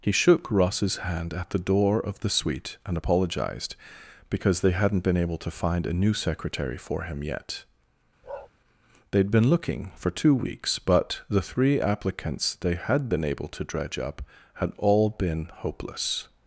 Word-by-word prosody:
He 105 - +1
shook 170 - +6
Ross's 95 -1 +2
hand 85 -2 -5
at 90 +2 -7
the 100 - 0
door 100 +3 +3
of 100 -3 -6
the - - -1
suite - - -1
and 85 - -3
apologized 90 +1 -1 0.5
because 90 -3 +1
they 95 - +5
hadn't 95 0 +1
been 90 -1 +2
able 85 -1 0
to - - -6
find 85 -1 -2
a - - -2
new 100 +5 +3
secretary 85 -7 -3
for - - -5
him 70 0 -7
yet. 75 - -7 1.5
They'd 100 0 +4
been 115 +3 +6
looking 165 - 0
for 90 - -2
two 145 - +5
weeks, 125 -1 -1
but - - +2
the 100 -2 +2
three 135 - +2
applicants 100 -2 -1
they 85 -1 -1
had 130 +7 0
been 80 - 0
able 70 -2 -3
to - - -7
dredge - - -5
up - - -6 0.3
had - - -2
all 105 +1 +5
been 85 -6 -3
hopeless. - - -4
95 Hz, 170 wpm, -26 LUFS, 85-105 Hz, 1.5 s, shook